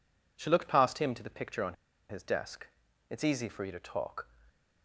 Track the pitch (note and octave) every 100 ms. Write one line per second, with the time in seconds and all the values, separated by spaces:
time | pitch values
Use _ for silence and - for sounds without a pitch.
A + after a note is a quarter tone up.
0 | _ _ _ - D#3 E3+ - D3 B2+ -
1 | D3 A#2 G2+ - A#2+ - F#2 E2+ _ _
2 | - G2 - F#2 - - - _ _ _
3 | _ - D#3 C3+ A2 - G2 F2+ - -
4 | - - - - - _ _ _